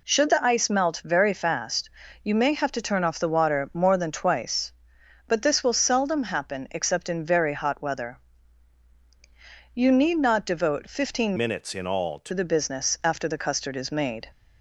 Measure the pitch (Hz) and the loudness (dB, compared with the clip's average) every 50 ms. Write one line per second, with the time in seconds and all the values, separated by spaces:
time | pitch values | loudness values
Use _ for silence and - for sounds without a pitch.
0 | _ - - - 294 302 - - - 247 240 226 - - 208 196 185 170 160 - | _ 0 2 2 4 4 4 2 4 2 2 2 0 0 2 2 2 0 -2 -4
1 | - 156 170 175 202 214 185 - - 170 156 123 113 120 - - - - - - | -4 0 2 4 4 2 0 0 0 0 0 -2 -4 -6 -6 -6 -6 -8 -20 -20
2 | - - - - - 208 208 220 233 277 302 - 311 269 - 240 214 - 208 190 | -20 -20 -20 -8 -4 0 2 2 2 2 2 0 -2 -2 -2 -6 -4 -2 -2 0
3 | 180 165 156 - 180 165 160 160 160 156 147 139 139 - - 170 180 190 190 185 | 0 -2 -2 -2 -2 0 2 2 2 2 2 -2 -2 -4 -2 2 2 4 4 2
4 | 175 160 147 - - 180 160 123 - - - - - - - _ - - _ _ | 0 -4 -6 -2 0 0 0 0 -2 -4 -4 -6 -6 -6 -12 _ -20 -20 _ _
5 | - - - - _ - 226 220 - 294 285 - - 247 226 - - - 254 254 | -20 -20 -20 -20 _ -2 -2 2 2 2 2 4 2 0 2 2 2 4 4 2
6 | 277 285 320 302 240 180 175 151 139 - 143 131 131 - - 165 - - 185 175 | 2 2 0 -2 -2 -2 -4 -4 -4 -4 -8 -8 -8 -8 -8 -4 0 0 0 0
7 | - - 170 165 156 151 175 175 165 147 143 143 151 143 139 - 147 143 139 131 | 0 -2 -4 -4 0 2 2 2 2 0 -2 -2 -2 -4 -4 -2 -4 -6 -4 -4
8 | 123 117 131 - _ _ _ _ _ _ _ _ _ _ _ _ _ _ _ _ | -6 -10 -12 -16 _ _ _ _ _ _ _ _ _ _ _ _ _ _ _ _
9 | _ _ _ _ - _ _ _ - - - - - _ - 240 247 262 262 254 | _ _ _ _ -20 _ _ _ -20 -20 -20 -20 -20 _ -2 2 4 6 6 6
10 | 285 330 349 320 277 240 220 214 - - 180 156 180 156 147 139 - - - - | 4 4 2 2 4 4 4 2 2 -2 -2 0 2 0 0 -2 -6 -8 -4 -4
11 | 277 - - - 233 208 190 120 117 113 104 90 _ - - 98 90 90 98 95 | -4 -2 0 -2 0 0 2 0 0 0 -2 -4 _ -8 -8 -6 -2 0 0 0
12 | 90 85 76 76 _ - 185 185 185 160 165 156 - - 139 131 - - - - | 0 -2 -6 -10 _ -6 -4 -4 0 0 0 0 0 -2 -8 -6 -4 -4 -4 0
13 | - 165 151 - - 156 160 151 - 156 139 - - 139 131 135 131 - 147 151 | -2 -2 -2 -2 -4 -4 -4 -4 -4 -4 -4 -4 -6 -6 -8 -8 -8 -4 -2 -2
14 | 147 131 113 113 - - _ _ _ _ _ _ | -2 -2 -4 -8 -14 -16 _ _ _ _ _ _